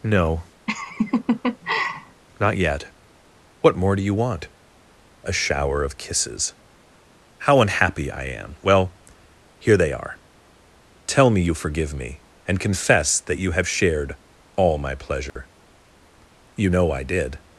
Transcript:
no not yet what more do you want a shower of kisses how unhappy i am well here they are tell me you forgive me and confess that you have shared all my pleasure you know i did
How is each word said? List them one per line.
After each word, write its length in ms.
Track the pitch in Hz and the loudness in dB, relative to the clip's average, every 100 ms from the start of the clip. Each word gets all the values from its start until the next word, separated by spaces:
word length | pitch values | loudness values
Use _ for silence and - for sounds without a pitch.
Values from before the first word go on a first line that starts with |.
no 400 | 113 104 82 80 - - - - - - 220 247 - 226 247 247 - - - - - - - - | 2 2 2 -2 -6 -14 -10 -10 -12 -4 -2 -2 0 -2 -2 -6 -4 -4 -4 -8 -18 -20 -20 -2
not 160 | 104 101 | 0 2
yet 340 | 85 71 - - - - - _ _ _ | 0 -2 -8 -20 -20 -20 -20 _ _ _
what 160 | 160 87 | 2 4
more 180 | 95 | 0
do 60 | 98 | 2
you 140 | 98 | 0
want 340 | 101 123 87 - _ _ _ _ _ _ - | 0 0 -4 -10 _ _ _ _ _ _ -14
a 100 | - | -6
shower 500 | 92 - 71 69 71 | -4 -2 -2 0 -2
of 160 | 71 - | -4 -6
kisses 560 | - - - - - - - - - - _ _ _ _ | -6 -4 -4 -6 -8 -8 -20 -20 -20 -20 _ _ _ _
how 200 | - 139 | 4 4
unhappy 500 | 104 - 90 - 69 | 4 2 0 0 -8
i 160 | 50 | -8
am 320 | 67 57 50 76 | -10 -10 -14 -4
well 320 | 95 95 92 - - - - - - _ | 4 4 4 -6 -20 -20 -20 -20 -20 _
here 180 | - 101 | 4 4
they 160 | 80 | 4
are 280 | 64 - - - _ - _ _ _ _ - - | -2 -10 -14 -20 _ -20 _ _ _ _ -14 -2
tell 240 | - 131 | 4 6
me 100 | 101 | 4
you 120 | 85 | 2
forgive 400 | 80 80 76 73 | 0 -4 -4 -4
me 300 | 71 62 69 _ - - | -6 -10 -12 _ -14 -4
and 140 | 92 | -2
confess 580 | 104 92 - 107 73 - | 0 -2 2 2 2 -2
that 200 | - 78 | -4 -4
you 120 | 92 | -2
have 160 | 82 87 | -2 -2
shared 480 | - 92 76 69 67 _ - _ - | 0 0 0 -4 -10 _ -20 _ 0
all 220 | 92 76 | 2 2
my 160 | 69 | -4
pleasure 540 | 67 - 67 67 - - _ _ _ _ _ _ - - _ - | -8 -6 -6 -6 -14 -18 _ _ _ _ _ _ -20 -20 _ -16
you 140 | - 98 | -2 0
know 240 | 90 85 | 2 2
i 100 | 67 | -2
did 380 | 67 87 65 67 - | -4 -4 -4 -8 -18